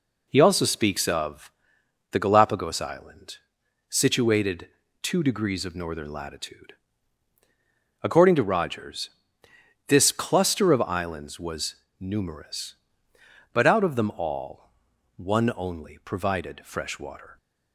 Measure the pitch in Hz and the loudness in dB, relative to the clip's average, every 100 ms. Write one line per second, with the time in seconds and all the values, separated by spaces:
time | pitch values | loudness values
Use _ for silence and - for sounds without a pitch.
0 | _ _ _ 127 180 185 120 - 107 90 | _ _ _ 6 6 6 -2 0 0 0
1 | - 82 76 73 - _ _ _ _ _ | -2 -2 -4 -8 -20 _ _ _ _ _
2 | _ 101 101 104 107 98 87 - 69 67 | _ -2 6 6 6 2 -6 -6 -8 -10
3 | - - - - _ _ _ _ _ - | -18 -20 -20 -20 _ _ _ _ _ 0
4 | 135 - 113 107 98 87 - _ _ _ | 0 2 2 2 0 -6 -12 _ _ _
5 | - 180 139 110 107 92 95 87 85 80 | -4 0 0 -2 -4 -4 -6 -8 -8 -8
6 | 73 73 71 67 - - - _ _ _ | -8 -10 -12 -14 -16 -18 -20 _ _ _
7 | _ _ _ _ _ _ _ _ _ _ | _ _ _ _ _ _ _ _ _ _
8 | 104 156 185 160 98 90 78 - 71 - | 2 6 6 6 2 0 -2 -6 -12 -12
9 | - _ _ _ _ _ _ _ - 139 | -12 _ _ _ _ _ _ _ 2 4
10 | - - - 165 190 - 190 131 104 87 | 4 0 0 2 2 2 4 4 2 -2
11 | 87 78 71 - 82 80 - - _ _ | -4 -8 -14 -10 -8 -6 -8 -10 _ _
12 | 95 107 90 76 - - - _ _ _ | -6 -4 -6 -10 -14 -14 -14 _ _ _
13 | _ _ _ - _ 117 131 214 190 123 | _ _ _ -20 _ 2 4 4 0 -2
14 | 104 - 82 69 69 - _ _ _ _ | -4 -4 -6 -6 -10 -16 _ _ _ _
15 | _ - 87 110 117 104 90 85 76 - | _ -14 -2 2 2 -2 -8 -8 -14 -20
16 | - 98 98 95 73 71 - - 71 - | -10 -4 -2 -2 -6 -16 -10 -10 -8 -10
17 | 69 69 - - _ _ _ | -12 -14 -20 -20 _ _ _